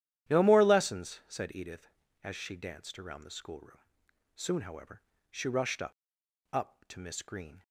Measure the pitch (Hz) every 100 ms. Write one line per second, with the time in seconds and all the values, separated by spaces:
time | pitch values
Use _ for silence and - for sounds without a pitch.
0 | _ _ _ 156 196 214 202 196 - 95
1 | 87 - _ - 90 92 85 85 _ _
2 | _ _ 98 92 - 92 92 78 - -
3 | 92 73 - - - 78 - - _ _
4 | _ _ _ - - 180 90 78 - 104
5 | _ _ _ - 135 127 127 - 76 _
6 | _ _ _ _ _ 135 - _ _ -
7 | 87 80 - 101 80 82 _